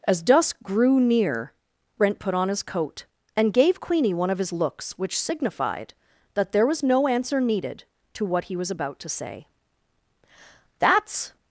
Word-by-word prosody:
As 185 -4 +2
dusk 300 - +5
grew 245 +7 +3
near 205 - +1 0.4
Brent 205 -1 +2
put 190 - -4
on 185 +1 0
his 200 +1 -2
coat 165 -6 -6 0.3
and 220 -1 +3
gave 345 +10 +5
Queenie 295 - 0
one 180 +2 -1
of 195 - -2
his 190 -2 -2
looks 165 -4 -4
which 190 +1 -2
signified 310 -3 -4 0.4
that 200 -1 -2
there 210 +2 +5
was 310 +4 0
no 265 +1 +3
answer 255 +2 0
needed 225 -6 -2 0.3
to 215 - -3
what 180 -2 -2
he 190 - -8
was 180 +1 -4
about 145 -7 -6
to - - -13
say. - - -7 1.3
"That's 420 0 +2
205 Hz, 165 wpm, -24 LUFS, 185-255 Hz, 1.3 s, dusk